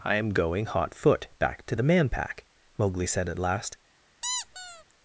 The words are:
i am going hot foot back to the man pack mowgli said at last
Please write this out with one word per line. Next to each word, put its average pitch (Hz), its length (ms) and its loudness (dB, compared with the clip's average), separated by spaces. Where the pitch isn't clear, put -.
i 101 120 0
am 110 160 0
going 90 340 2
hot 85 300 -2
foot - 320 2
back - 260 -2
to - 100 -4
the 117 80 -2
man 156 260 4
pack - 380 -4
mowgli 92 300 2
said 92 200 -2
at 87 120 -4
last 90 380 -2